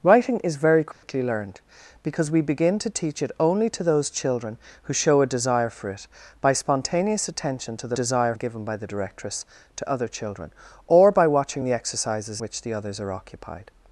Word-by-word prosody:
Writing 230 +5 +6
is 175 -4 -2
very 160 +2 +5
quickly 135 -2 -7
learned, 110 -6 -4 0.4
because 155 0 -2
we 165 0 +4
begin 165 +6 +1
to 230 - -3
teach 160 -8 -4
it 145 - -2
only 185 +8 +3
to 200 - -6
those 150 -5 +2
children 120 -5 -3 0.3
who 145 - -5
show 145 0 +5
a 135 - +4
desire 125 -2 +1
for 105 -2 -9
it 100 - -13 0.3
by 135 0 +5
spontaneous 175 +10 0
attention 135 -9 -6
to 125 - -9
the 120 0 -3
desire 120 -1 +1
given 115 -1 -8
by 110 - -5
the 105 0 -9
directress 100 -1 -7 0.3
to - - -8
other 125 -5 -2
children, 100 -8 -9 0.4
or 185 +5 +9
by 180 -4 +6
watching 140 -2 +1
the 125 -1 0
exercises 110 -2 -3
which 110 -2 -7
the 115 - -6
others 105 0 -7
are 100 -1 -6
occupied. 95 0 -13
130 Hz, 190 wpm, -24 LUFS, 115-160 Hz, 0.4 s, or